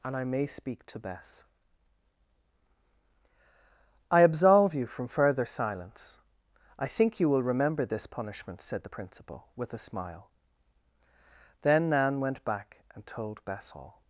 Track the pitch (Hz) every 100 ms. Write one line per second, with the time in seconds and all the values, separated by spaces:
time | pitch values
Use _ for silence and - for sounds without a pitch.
0 | 131 131 127 131 143 - - 120 - 110
1 | 98 90 - - _ _ _ _ _ _
2 | _ _ _ _ _ _ _ _ _ _
3 | _ _ _ _ _ _ _ _ _ _
4 | _ 170 170 156 190 202 202 151 117 -
5 | 123 - 143 135 120 - 110 95 90 -
6 | - - _ _ _ _ _ - 135 -
7 | 226 - 160 135 123 127 147 151 117 110
8 | - - 107 - - 90 - 101 101 -
9 | 92 - - 71 _ - 123 113 - 104
10 | 90 85 - _ _ _ _ _ _ _
11 | _ _ _ - - _ 147 151 165 143
12 | 135 139 135 131 - 101 - - _ -
13 | - - 107 107 - 98 - 73 67 -